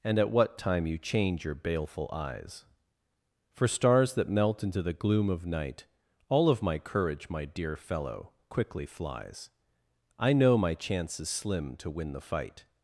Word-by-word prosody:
And 110 0 +1
at 105 -1 +4
what 115 0 +4
time 90 -3 0
you 80 0 -3
change 90 -1 0
your 75 -1 -4
baleful 80 +2 -4
eyes 75 -6 -8 0.9
For 125 - +2
stars 130 +2 +5
that 115 - 0
melt 105 +1 +2
into 100 -1 -1
the 85 -1 -3
gloom 105 +3 +2
of 90 -1 -3
night, 80 -6 -5 0.4
All 150 +5 +5
of 130 -8 +4
my 80 -6 0
courage, 80 -3 -3
my 80 -3 -5
dear 75 +1 -6
fellow, - - -7 0.2
quickly 70 - -3
flies; - - -10 0.7
I 130 +4 +4
know 130 -3 +8
my 90 -7 +2
chance 85 -2 -4
is 80 - -6
slim 80 -9 -3
to - - -8
win 80 -2 -7
the 70 - -9
fight. - - -6
90 Hz, 175 wpm, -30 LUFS, 80-105 Hz, 0.9 s, know